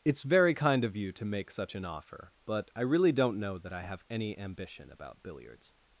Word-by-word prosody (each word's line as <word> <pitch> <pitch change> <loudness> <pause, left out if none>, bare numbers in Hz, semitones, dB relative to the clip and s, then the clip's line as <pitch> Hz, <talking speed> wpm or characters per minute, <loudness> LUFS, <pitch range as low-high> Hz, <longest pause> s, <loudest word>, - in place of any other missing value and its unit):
It's 145 -2 +1
very 175 +3 +6
kind 140 -4 +3
of 110 -4 -2
you 100 -2 -5
to 105 +5 -10
make 100 -2 -5
such - - -7
an 95 -1 -7
offer, 80 -4 -12
but 105 -1 -4
I 115 - -6
really 165 +8 +5
don't 125 -7 +2
know 100 -3 -5
that 90 +2 -14
I 90 -1 -8
have 90 -1 -10
any 110 -3 -4
ambition 95 -2 -12
about - - -17
billiards. - - -16
105 Hz, 220 wpm, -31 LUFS, 95-135 Hz, -, very